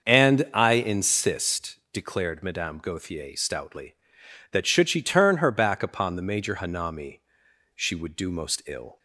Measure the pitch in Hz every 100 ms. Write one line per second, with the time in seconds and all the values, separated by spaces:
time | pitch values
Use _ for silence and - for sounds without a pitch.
0 | - 127 135 135 - 107 113 117 110 101
1 | 95 - - 73 - - - - _ 101
2 | - 104 87 78 95 87 82 78 95 80
3 | - 80 69 - - 76 71 76 65 _
4 | _ _ - - - 95 - - 170 170
5 | - 180 196 175 151 110 107 98 92 -
6 | 95 90 95 104 101 95 90 87 85 78
7 | 71 - _ _ _ _ _ - - 87
8 | 82 78 92 85 78 - - 67 60 -